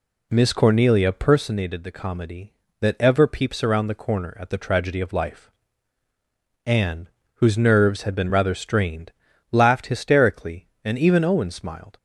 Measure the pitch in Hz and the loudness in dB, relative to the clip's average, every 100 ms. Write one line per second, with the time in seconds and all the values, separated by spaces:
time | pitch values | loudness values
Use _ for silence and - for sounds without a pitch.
0 | _ _ _ 113 123 - 113 110 123 107 | _ _ _ 2 2 2 2 4 4 4
1 | 95 - - 147 - 104 92 87 90 - | 2 0 0 0 0 -6 -6 -8 -12 -12
2 | 98 90 82 87 98 _ _ _ 107 - | -10 -8 -10 -14 -18 _ _ _ -2 2
3 | 123 131 151 - 131 - 117 107 107 107 | 2 4 0 0 -6 -4 -2 -2 -2 -8
4 | - 104 87 - 92 95 - 92 90 92 | -4 -4 -6 -12 -10 -10 -2 -2 -2 -6
5 | 92 90 78 - _ _ _ _ _ _ | -4 -4 -6 -10 _ _ _ _ _ _
6 | _ _ _ _ _ _ - 117 92 82 | _ _ _ _ _ _ -2 0 0 -6
7 | 95 _ _ _ 120 107 117 107 104 101 | -14 _ _ _ 0 2 4 4 4 0
8 | 104 98 92 98 95 95 - 113 92 80 | -6 -4 0 0 0 -4 -2 -2 -2 -6
9 | 82 _ _ _ _ 117 117 127 - 123 | -16 _ _ _ _ 2 4 2 -4 -8
10 | - 143 117 - 85 85 _ _ 107 123 | 2 4 4 0 -14 -14 _ _ -6 0
11 | 170 175 165 190 92 - 98 80 92 _ | 2 2 2 -2 -4 -8 -12 -14 -18 _